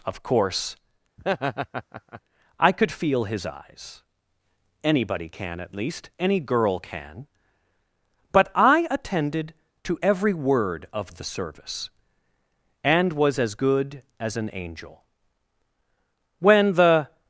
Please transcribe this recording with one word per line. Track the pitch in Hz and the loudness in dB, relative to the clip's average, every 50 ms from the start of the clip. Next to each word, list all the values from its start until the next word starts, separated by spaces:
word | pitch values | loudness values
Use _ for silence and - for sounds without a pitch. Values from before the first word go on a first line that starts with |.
| _ | _
Of | - - - _ | -8 -10 -10 _
course, | - 131 117 98 95 - - - - - _ _ _ _ _ _ _ _ - - - 185 - 135 139 120 - 131 _ - 127 - _ - 120 _ _ - 113 _ _ _ _ _ _ _ _ | 0 2 2 2 0 -2 -6 -8 -8 -12 _ _ _ _ _ _ _ _ -8 -4 -4 -4 -4 -4 -6 -6 -6 -10 _ -10 -12 -12 _ -20 -20 _ _ -20 -20 _ _ _ _ _ _ _ _
I | 160 180 | 2 2
could | 185 - 226 160 | 4 4 0 -2
feel | - - 180 156 131 123 110 | 0 -4 -2 -2 0 0 -2
his | 98 110 98 - | -2 -4 -6 -6
eyes; | 82 69 69 - - - - - - - - _ _ _ _ _ _ _ _ _ _ _ _ _ _ _ _ | -8 -10 -10 -18 -20 -20 -20 -20 -20 -20 -20 _ _ _ _ _ _ _ _ _ _ _ _ _ _ _ _
anybody | - 151 156 135 113 95 98 85 82 | -2 0 2 2 0 -2 -4 -6 -6
can | 80 - - 104 87 85 87 | -12 -10 -10 -10 -8 -8 -10
at | 87 - 95 | -10 -10 -8
least, | 101 107 135 - - - - _ - | -8 -8 -8 -8 -12 -18 -20 _ -4
any | 175 190 196 190 | -2 0 0 -2
girl | 139 117 127 117 110 101 92 87 | -2 0 0 2 2 2 0 -2
can; | - - - 80 71 73 76 98 143 _ _ _ _ _ _ _ _ _ _ _ _ _ _ _ _ _ _ _ _ _ | -6 -10 -14 -12 -12 -14 -16 -18 -18 _ _ _ _ _ _ _ _ _ _ _ _ _ _ _ _ _ _ _ _ _
but | - 190 190 - - | 4 4 4 4 2
I | - 208 254 285 330 339 320 | 4 6 6 6 4 2 -2
attended | 269 269 - - 202 165 147 147 143 160 156 156 - _ _ _ _ _ _ | -4 -6 -4 -4 -2 -2 0 0 -2 -4 -6 -8 -14 _ _ _ _ _ _
to | - 175 - - | -6 -4 0 2
every | 190 208 180 196 214 190 | 2 2 4 2 0 0
word | 160 135 135 139 123 107 95 85 80 82 _ - | 0 2 2 2 2 2 -2 -4 -8 -10 _ -8
of | 107 98 - - | -8 -8 -8 -12
the | - - | -14 -14
service, | - - - 92 78 71 - - - - - - - _ _ _ _ _ _ _ _ _ _ _ _ _ _ _ _ _ _ - | -10 -8 -8 -8 -8 -10 -14 -16 -14 -12 -12 -12 -14 _ _ _ _ _ _ _ _ _ _ _ _ _ _ _ _ _ _ 0
and | 139 156 175 180 185 156 | 2 2 4 2 0 0
was | 147 147 143 131 143 | 2 0 0 2 0
as | 123 110 | -2 -2
good | 104 - 135 135 135 135 139 139 147 139 _ _ _ _ | -2 -2 0 0 2 0 -2 -4 -10 -18 _ _ _ _
as | 117 113 98 | -6 -4 -4
an | 117 110 107 | -4 -6 -6
angel. | - 95 90 85 82 - 85 78 - _ _ _ _ _ _ _ _ _ _ _ _ _ _ _ _ _ _ _ _ _ _ _ _ _ _ _ _ _ | -8 -10 -10 -10 -12 -14 -16 -18 -20 _ _ _ _ _ _ _ _ _ _ _ _ _ _ _ _ _ _ _ _ _ _ _ _ _ _ _ _ _
When | 170 202 214 208 202 202 | 6 6 8 8 6 4
the | 180 170 180 170 165 160 143 - _ _ _ | 4 6 6 6 6 4 2 -2 _ _ _